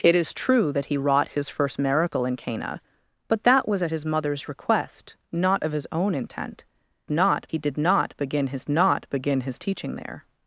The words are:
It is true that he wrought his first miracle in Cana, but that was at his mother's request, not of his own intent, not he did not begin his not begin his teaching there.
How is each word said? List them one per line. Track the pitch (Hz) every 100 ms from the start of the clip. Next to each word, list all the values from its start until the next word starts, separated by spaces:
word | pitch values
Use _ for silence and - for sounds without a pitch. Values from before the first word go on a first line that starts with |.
It | 170
is | 175 165
true | - - 254 160
that | 139
he | - 143
wrought | 139 139 147
his | 147 143
first | - 143 -
miracle | 139 143 170 131
in | 127
Cana, | 127 - 113 - - _ _ _ _ _
but | 220
that | - 269 -
was | 196
at | 170
his | 160
mother's | 156 156 147 143 -
request, | - - 208 - - - - _
not | 170 185 196
of | 156
his | 151 139
own | 160 202
intent, | 147 - - - - _ _ _ _ -
not | 151 190 156 -
he | 160
did | 151 143
not | 160 190 - -
begin | 139 147 135
his | 131 -
not | 151 185 147 -
begin | 139 139 135
his | 127 -
teaching | - 190 139
there. | - - 156 _ _